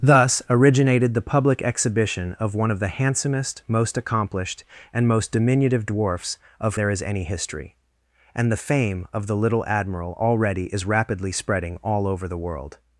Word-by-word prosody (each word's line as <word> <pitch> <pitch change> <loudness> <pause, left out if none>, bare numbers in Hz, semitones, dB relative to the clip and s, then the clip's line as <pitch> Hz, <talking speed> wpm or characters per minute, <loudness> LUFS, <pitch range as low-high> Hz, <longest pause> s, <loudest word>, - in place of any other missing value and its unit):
Thus 130 -2 +7
originated 125 -1 +6
the 120 - 0
public 140 -1 +2
exhibition 110 -7 0
of 110 -2 -3
one 110 +1 +1
of 100 -3 -2
the 105 - -1
handsomest, 135 +3 -1
most 115 +1 0
accomplished, 105 -6 -3 0.3
and 120 +1 +2
most 110 -2 +2
diminutive 125 0 +2
dwarfs 105 -4 -2 0.2
of 110 -1 -2
there 105 -1 +1
is 100 -2 -1
any 100 -2 -4
history, - - -7 0.6
and 120 0 +1
the 110 - +1
fame 105 -10 -1
of 105 -2 -5
the 105 -1 -2
little 115 +2 +1
Admiral 95 -4 -3
already 110 -5 0
is 100 -2 -4
rapidly 105 -2 0
spreading 90 -2 -3
all 105 -2 -1
over 95 -1 -3
the 90 -1 -7
world. 80 -5 -9
110 Hz, 165 wpm, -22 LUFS, 95-120 Hz, 0.6 s, Thus